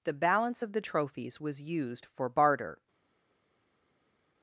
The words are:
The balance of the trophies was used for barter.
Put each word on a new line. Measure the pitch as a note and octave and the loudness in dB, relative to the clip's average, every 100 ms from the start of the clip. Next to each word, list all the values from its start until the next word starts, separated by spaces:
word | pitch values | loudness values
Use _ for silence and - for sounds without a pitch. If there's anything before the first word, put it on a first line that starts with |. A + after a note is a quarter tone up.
The | - | -6
balance | C#3+ F3 G3+ A#3+ A#3+ | 0 2 4 2 -2
of | A3 | -4
the | G#3 | -4
trophies | - E3 C#3+ - A#2+ - | 0 0 0 -4 -10 -6
was | D3+ C#3+ | -6 -6
used | D3 E3+ B2+ A#2+ | -4 -4 -4 -6
for | - - B2+ | -14 -6 -2
barter. | B2 D3 C3+ F#2+ D#2 _ _ _ _ _ _ _ _ _ _ _ _ _ _ _ _ | 6 6 4 -2 -10 _ _ _ _ _ _ _ _ _ _ _ _ _ _ _ _